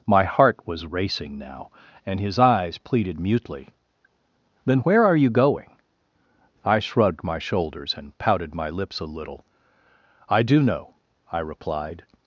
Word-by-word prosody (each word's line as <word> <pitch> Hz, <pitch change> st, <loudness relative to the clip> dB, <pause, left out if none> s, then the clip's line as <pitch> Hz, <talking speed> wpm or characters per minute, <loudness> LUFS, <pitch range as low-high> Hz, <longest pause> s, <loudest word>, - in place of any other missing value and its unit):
My -, -, +6 dB
heart -, -, +4 dB
was 85 Hz, -1 st, -7 dB
racing 90 Hz, +4 st, -5 dB
now, -, -, -14 dB, 0.4 s
and 95 Hz, 0 st, -4 dB
his 100 Hz, +3 st, -4 dB
eyes 120 Hz, -10 st, +4 dB
pleaded 95 Hz, -, -3 dB
mutely." 110 Hz, +7 st, -3 dB, 1.0 s
Then 130 Hz, 0 st, +3 dB
where 210 Hz, -, +5 dB
are 180 Hz, -5 st, +5 dB
you 140 Hz, -4 st, +5 dB
going?" 130 Hz, +5 st, +2 dB, 0.9 s
I -, -, +4 dB
shrugged -, -, +1 dB
my -, -, -4 dB
shoulders, -, -, -3 dB
and 70 Hz, 0 st, -17 dB
pouted 85 Hz, -2 st, -1 dB
my 80 Hz, -2 st, -5 dB
lips 95 Hz, +4 st, -6 dB
a 80 Hz, -, -7 dB
little." 75 Hz, 0 st, -12 dB, 0.8 s
I 115 Hz, -, +4 dB
do 145 Hz, +5 st, +5 dB
know," 120 Hz, -8 st, -1 dB, 0.4 s
I 85 Hz, -, -3 dB
replied. 75 Hz, -1 st, -7 dB
95 Hz, 145 wpm, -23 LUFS, 80-125 Hz, 1.0 s, My